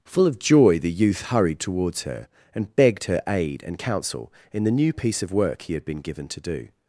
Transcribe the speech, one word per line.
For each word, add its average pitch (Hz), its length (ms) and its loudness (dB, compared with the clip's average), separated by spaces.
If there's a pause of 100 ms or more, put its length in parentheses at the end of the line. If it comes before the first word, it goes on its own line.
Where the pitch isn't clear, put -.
Full 185 240 2
of 131 120 -2
joy 120 400 6
the 85 120 -2
youth 95 320 2
hurried 92 360 0
towards 90 440 -4
her, 60 240 -10 (260)
and 104 220 -6
begged 123 300 4
her 90 220 -2
aid 82 360 -4
and 87 160 -10
counsel 80 540 -8 (200)
in 107 120 -4
the 110 80 2
new 151 200 2
piece 113 300 -4
of 92 100 -6
work 95 300 0
he 85 120 -6
had 73 120 -6
been 76 160 -8
given 73 260 -10
to - 120 -14
do. 71 300 -8 (180)